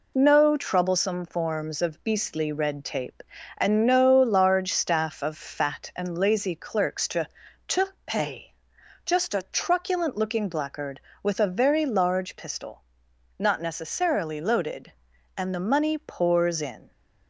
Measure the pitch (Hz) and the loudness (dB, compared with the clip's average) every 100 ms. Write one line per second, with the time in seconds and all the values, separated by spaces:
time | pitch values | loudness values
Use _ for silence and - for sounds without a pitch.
0 | _ 262 277 294 302 302 - 185 180 185 | _ 2 6 8 6 2 0 2 2 0
1 | 196 180 175 175 165 156 156 151 170 156 | 0 -4 -4 -4 -2 -2 -4 -2 -4 -4
2 | - 214 - 156 151 151 151 143 - 135 | -4 -4 -4 -4 -4 0 -2 -4 -6 -6
3 | 127 _ - - - - 202 214 233 254 | -8 _ -20 -20 -20 -2 2 4 4 6
4 | 262 262 254 196 190 190 185 - - 165 | 6 6 6 4 4 4 0 -4 0 0
5 | 160 - 147 156 - - 143 - - - | 0 -4 -6 -6 -16 -2 -2 -2 -12 -8
6 | 180 170 202 214 208 165 - 214 156 - | -6 0 2 2 -2 -8 -4 -2 -2 -4
7 | - 170 156 - - _ - - 381 _ | -4 -4 -4 -10 -20 _ -4 -2 -2 _
8 | - - - 127 - _ _ _ - - | -6 -4 -4 -8 -20 _ _ _ -20 -14
9 | - 349 - 202 - - - 349 - 359 | -2 -2 0 -4 -4 -6 0 -2 0 -2
10 | 330 214 214 220 202 156 139 - 143 135 | -2 -2 -2 -2 -2 -4 -6 -6 -8 -10
11 | - - 202 196 202 185 269 311 302 202 | -18 -6 -4 0 0 2 2 2 2 2
12 | 180 185 185 - 143 - - - _ _ | 2 0 -4 -12 -12 -10 -12 -16 _ _
13 | _ _ _ _ 208 180 165 - 165 - | _ _ _ _ -2 0 -4 -6 -10 -2
14 | 359 247 160 151 170 226 151 135 - _ | 0 0 -2 -4 0 0 -2 -8 -14 _
15 | _ _ _ - 185 180 190 285 311 311 | _ _ _ -6 -4 -2 0 0 0 -4
16 | - - 175 175 175 165 143 101 87 _ | -8 -2 2 4 2 -2 -8 -10 -20 _
17 | _ _ | _ _